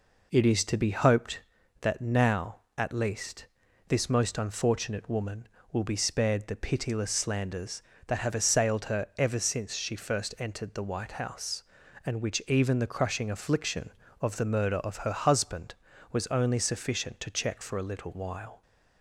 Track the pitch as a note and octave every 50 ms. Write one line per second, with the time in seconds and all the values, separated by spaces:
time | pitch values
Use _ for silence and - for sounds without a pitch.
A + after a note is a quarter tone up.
0 | _ _ _ _ _ _ - B2+ A#2 A#2 A2 G2+ - - - A2 A#2+ G#2+ G2+ -
1 | - C3+ A#2 A#2+ - - - - - _ _ _ _ _ _ _ - A2 G#2+ -
2 | A#2+ A#2 A#2+ B2 B2 A#2 G#2+ F#2+ E2 G#2 - - _ _ _ - A2+ - A#2+ A#2
3 | A#2 G#2+ F#2+ - - - - - - _ _ _ _ _ _ _ _ _ - A#2+
4 | - - B2+ A#2+ A#2 G2+ - - G#2+ G2+ - - - A#2+ A2+ - - - G#2+ -
5 | - - A#2 A2 G2+ G2+ G2+ G#2+ A#2 - _ - - _ - A#2+ G#2+ A2 G#2 G#2
6 | - - - - A2+ G#2+ G#2+ G#2 G#2 - G#2 - - - C#3 A#2+ - B2+ A2+ A2
7 | G#2 - - - - A#2 G#2+ G2+ G2 F#2 G2 F#2 F2+ G2 - - _ - - -
8 | - - A#2+ G2 A2 B2 A2 A2+ - - - B2+ A2+ A2 A2 G#2+ - - A2 G#2
9 | G2 - _ - C#3 A#2+ A#2+ A#2 - - - C3 G#2 - - - - - A#2 -
10 | - - A2+ G2+ G2+ - - - B2+ A2+ G2+ - A2 G2+ - A2+ G2+ G2 F2+ F#2
11 | G#2+ - - - B2 - - - - - - - - _ - - - - - -
12 | - - A#2 A2+ A#2 A2 G2+ - - - C3+ C3+ C3 B2 C3 B2 A#2 A2 - -
13 | C3+ A2 - - A#2 G#2+ G2+ - - - D3 D3+ - - - - - - - -
14 | - - - _ - A#2 G#2 - A#2 G#2+ A2 G#2+ G#2 G2 G2 - - G#2 G2 -
15 | - A2 F#2+ - - D3 D3 - - - - E2 E2 - - _ _ _ - -
16 | - - - - - - C3 B2+ B2 B2 B2 A#2 - - A#2+ - - - A#2+ -
17 | - G2+ - _ - A2 - - - A#2 - - - - - G2 F#2+ G2 G2+ F#2+
18 | - F2 - F#2 F#2+ F#2 F2+ F#2+ G#2+ A2 - - _ _ _ _ _ _ _ _